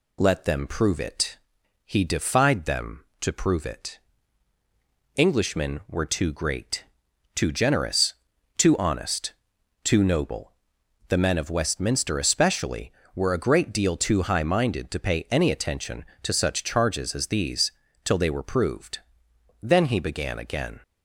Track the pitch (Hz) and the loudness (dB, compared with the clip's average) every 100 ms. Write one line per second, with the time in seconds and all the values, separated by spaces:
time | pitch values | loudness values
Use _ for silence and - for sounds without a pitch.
0 | _ - 95 92 - 71 71 - 110 80 | _ 2 2 4 0 -2 -2 0 2 2
1 | - - - - _ _ _ _ _ 104 | -6 -6 -6 -6 _ _ _ _ _ 0
2 | 87 80 - 131 139 113 78 65 57 55 | 0 -2 0 4 4 2 -2 -4 -6 -14
3 | _ _ - - 95 87 - - - - | _ _ -4 -2 0 0 -2 -10 -14 -16
4 | _ _ _ _ _ _ _ _ _ _ | _ _ _ _ _ _ _ _ _ _
5 | _ - 175 131 95 82 71 71 - 87 | _ 2 4 4 0 -2 -4 -4 -6 -4
6 | 76 - 87 73 78 64 - - - _ | -4 0 -2 0 -4 -4 -6 -12 -12 _
7 | _ _ _ - 87 71 120 120 58 - | _ _ _ -2 -2 2 0 2 0 0
8 | - - _ _ _ - 165 151 90 64 | 0 -2 _ _ _ 4 4 6 2 -2
9 | - - - _ _ _ _ _ - 110 | -4 -6 -8 _ _ _ _ _ 2 4
10 | 95 82 69 58 - _ _ _ _ _ | 4 2 -2 -8 -12 _ _ _ _ _
11 | _ 92 92 85 78 85 80 - 98 131 | _ 2 2 0 -2 -2 -2 -2 -2 -2
12 | - 73 69 - 175 - 67 58 - _ | -2 -2 -2 2 2 0 -6 -8 -12 _
13 | _ - 95 90 120 160 135 107 98 85 | _ -4 -2 0 2 2 2 0 0 0
14 | - 101 90 90 78 98 123 80 64 82 | 2 2 2 0 0 0 0 -4 -6 -6
15 | - 82 - 139 170 - - 69 - 60 | 0 -2 0 2 2 0 -4 -6 -8 -10
16 | - _ - - 85 - - 117 117 78 | -12 _ -4 0 0 -2 -2 0 0 -2
17 | 64 71 - 110 76 60 - _ _ _ | -6 -6 -2 -2 -2 -2 -4 _ _ _
18 | - 95 85 69 - 131 87 57 - - | -2 2 2 0 -2 0 0 -2 -12 -16
19 | _ _ _ _ _ _ 110 180 151 107 | _ _ _ _ _ _ 2 4 4 0
20 | 80 76 69 57 60 76 60 57 _ _ | -2 -4 -6 -6 -6 -6 -6 -10 _ _